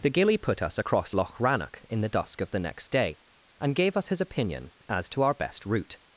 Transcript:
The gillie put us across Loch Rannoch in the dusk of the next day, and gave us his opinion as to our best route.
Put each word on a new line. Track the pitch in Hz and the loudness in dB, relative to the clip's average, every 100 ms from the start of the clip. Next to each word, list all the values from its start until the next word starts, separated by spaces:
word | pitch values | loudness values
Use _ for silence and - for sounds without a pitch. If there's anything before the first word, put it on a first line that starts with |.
The | 143 | 2
gillie | 170 202 220 | 4 4 4
put | - 95 | 2 0
us | 82 - | 0 -2
across | - 104 - | 2 2 2
Loch | 95 92 - | 0 0 0
Rannoch | 123 135 76 - - | 2 2 -2 -12 -6
in | 113 | -2
the | 104 | 0
dusk | 98 - - | 0 -2 -4
of | 95 | -4
the | 98 | -2
next | 85 - - | -4 -6 -2
day, | 135 98 76 - - - - | 0 0 -4 -18 -20 -20 -4
and | 143 | 0
gave | 139 190 196 | 2 2 0
us | - | -2
his | 185 | -2
opinion | - - 107 67 62 _ - | -2 -2 -2 -4 -10 _ -4
as | 95 85 | -4 -2
to | - | 0
our | 135 | 2
best | 143 - - 98 | 0 -4 -6 -2
route. | 107 98 - - | -2 -2 -14 -16